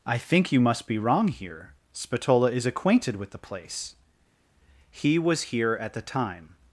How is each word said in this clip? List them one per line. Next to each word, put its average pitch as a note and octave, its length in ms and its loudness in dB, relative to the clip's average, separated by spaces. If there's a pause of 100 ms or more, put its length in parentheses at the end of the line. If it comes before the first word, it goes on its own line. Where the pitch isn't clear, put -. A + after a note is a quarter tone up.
I A#2+ 120 -2
think F3 340 2
you C#3 80 4
must A#2+ 280 2
be A2 100 -2
wrong C3 300 2
here. F2+ 460 -10 (200)
Spatola B2 560 2
is A#2+ 160 -2
acquainted C3 520 0
with G2 120 -10
the - 80 -16
place; - 560 -12 (960)
he D3+ 280 0
was E3 240 0
here A2+ 340 -2
at A2 220 -8
the A2 80 -8
time. F2+ 460 -6 (240)